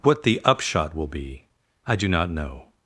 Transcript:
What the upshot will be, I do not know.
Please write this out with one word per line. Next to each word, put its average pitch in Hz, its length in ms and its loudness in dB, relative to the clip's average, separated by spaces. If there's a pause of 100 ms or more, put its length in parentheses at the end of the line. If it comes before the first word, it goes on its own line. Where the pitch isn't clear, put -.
What 147 200 4
the 110 200 2
upshot 78 520 2
will 78 140 -4
be, 69 360 -12 (400)
I 120 100 0
do 101 120 -2
not 87 240 0
know. 78 420 -8 (120)